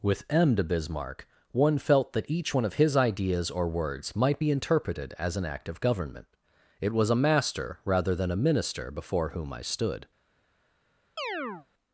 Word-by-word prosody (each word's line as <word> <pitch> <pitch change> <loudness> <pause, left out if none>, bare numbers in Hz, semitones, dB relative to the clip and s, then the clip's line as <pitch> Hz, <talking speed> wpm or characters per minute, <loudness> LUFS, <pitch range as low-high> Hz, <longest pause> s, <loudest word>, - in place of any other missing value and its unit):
With 100 0 0
M. 155 -4 +5
de 100 - +2
Bismarck 80 -6 -4 0.2
one 145 +4 +4
felt 140 -2 +3
that 110 +2 -2
each 160 -1 -2
one 130 -4 +3
of 105 - -2
his 150 -1 +4
ideas 95 -9 +2
or 90 -1 -1
words 80 +3 -4
might 135 +6 +2
be 150 -1 +1
interpreted 130 - -1
as 90 +3 -3
an 95 - -2
act 70 -1 -7
of 85 - -9
Government. 90 - -2 0.5
It 100 +3 -1
was 110 -1 +3
a 120 - +5
master 145 +2 +2
rather 95 -1 +2
than 90 0 -2
a 90 - -1
minister 160 - 0
before - - -3
whom - - -7
I - - -9
stood. - - -3
105 Hz, 170 wpm, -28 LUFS, 85-140 Hz, 0.5 s, M